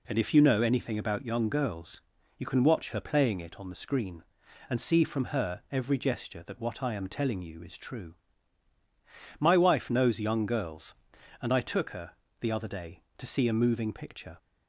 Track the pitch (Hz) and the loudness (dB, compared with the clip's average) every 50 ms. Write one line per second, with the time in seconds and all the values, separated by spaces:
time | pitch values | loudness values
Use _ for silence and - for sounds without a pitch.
0 | _ - 110 110 107 - - 151 147 143 113 104 117 113 123 120 - - 110 107 | _ 0 0 0 0 6 6 8 8 8 6 6 4 2 2 0 0 -2 -4 -2
1 | 101 107 104 101 - 117 113 120 113 107 120 147 147 113 85 82 85 - - - | -2 -2 -2 -2 -2 -4 -2 0 0 0 0 0 0 -2 -4 -6 -10 -14 -18 -20
2 | _ _ _ _ _ _ _ _ 131 - - 127 123 151 160 - - - - 107 | _ _ _ _ _ _ _ _ -6 0 2 4 6 6 4 4 0 -4 -6 -6
3 | - - - - 139 120 101 92 85 82 - - 98 92 90 - - - 139 131 | -4 0 2 2 2 2 0 -2 -6 -10 -12 -12 -10 -10 -10 -12 -6 -2 -2 -2
4 | 107 92 87 82 - _ _ _ _ - - - - - 123 117 - - 165 170 | -2 -4 -8 -12 -16 _ _ _ _ -20 -20 -20 -6 -4 -4 -4 0 2 4 4
5 | 151 - - 143 123 104 - 139 110 90 90 - _ _ 139 131 120 131 143 123 | 4 2 0 -4 -2 0 0 -2 -2 -2 -4 -8 _ _ -4 -4 0 0 -2 0
6 | - 135 117 - - - - 85 87 - 98 - 110 117 - - 131 123 113 101 | 0 -2 -2 -2 -8 -12 -12 -12 -12 -12 -10 -6 -6 -6 -4 -4 -4 -4 -2 -4
7 | 95 95 - - 143 135 110 92 90 82 80 82 85 85 - - - - 135 117 | -4 -6 -4 -2 -2 -2 -2 -4 -6 -8 -10 -12 -14 -14 -14 -14 -12 -10 -10 -10
8 | 92 82 82 _ _ _ _ _ _ _ _ _ _ _ _ _ _ _ _ _ | -10 -12 -14 _ _ _ _ _ _ _ _ _ _ _ _ _ _ _ _ _
9 | _ _ - - - - - - 151 165 185 180 180 180 160 120 - - 123 123 | _ _ -20 -20 -20 -20 -8 0 4 4 6 6 6 6 4 4 2 0 2 4
10 | 131 123 110 104 104 107 113 113 107 98 120 113 92 82 78 80 - - - _ | 4 4 4 2 0 0 0 0 0 0 0 -2 -2 -4 -8 -12 -16 -20 -20 _
11 | _ _ - - - - - - - 117 127 131 120 - - 202 160 - - 92 | _ _ -20 -20 -20 -20 -14 -6 -2 0 0 0 0 0 -2 -2 -2 -2 -6 -10
12 | 85 85 - _ _ _ _ _ - 113 110 110 113 107 - 92 85 85 87 - | -10 -10 -14 _ _ _ _ _ -2 -2 -2 -2 -4 -6 -8 -8 -8 -10 -14 -18
13 | _ _ _ - - - - - 123 117 110 113 120 120 117 110 113 110 101 - | _ _ _ -14 -10 -4 -2 0 2 2 4 4 4 2 2 0 -2 -4 -4 -6
14 | 147 - - - - 90 82 - _ _ _ _ _ | -12 -12 -12 -16 -16 -16 -18 -18 _ _ _ _ _